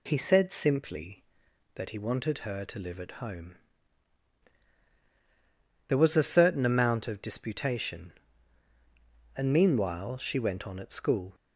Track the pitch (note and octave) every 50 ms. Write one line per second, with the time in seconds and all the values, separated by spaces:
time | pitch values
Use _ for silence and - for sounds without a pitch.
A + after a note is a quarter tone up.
0 | _ - D3+ C3+ - - F#3+ F#3+ F#3+ F#3+ - - - D3+ C#3 C#3 - - E2+ D2+
1 | D#2+ F#2 G2 _ _ _ _ _ _ _ _ _ _ _ _ - G2 - - G#2
2 | G#2 A2+ B2 C3 - D#3 C#3+ - - A2 G2 G2 G2 - - A2+ F#2 F2+ F2 F#2
3 | F2+ - - - B2 A2+ F#2+ E2+ E2+ F2 - - _ _ _ _ _ _ _ _
4 | _ _ _ _ _ _ _ _ _ - _ _ _ _ _ _ _ _ _ _
5 | _ _ _ _ _ _ _ _ _ _ _ _ _ _ _ _ _ - C3+ C3
6 | D#3 D#3 - D#3+ C#3+ - - F3 E3+ E3+ - D3 B2+ B2 B2 B2 B2 A#2+ A#2 A2+
7 | - A#2+ G#2+ G2+ - A2+ - - - A#2 G#2 - - C#3 B2 A#2 - - - E2+
8 | E2+ F2 - - _ _ _ _ _ _ _ _ _ _ _ _ _ _ _ _
9 | _ _ _ - _ - - - C3+ C3+ C3+ D#3+ F#3+ F#3+ D3 A2+ G2 F2+ E2+ E2+
10 | F#2+ A2 B2+ B2 - - - C3+ A2+ G#2 F#2 - - G2+ F#2+ F#2 G2 - - -
11 | - D#3 B2+ G2+ F2+ F#2 - _ _ _ _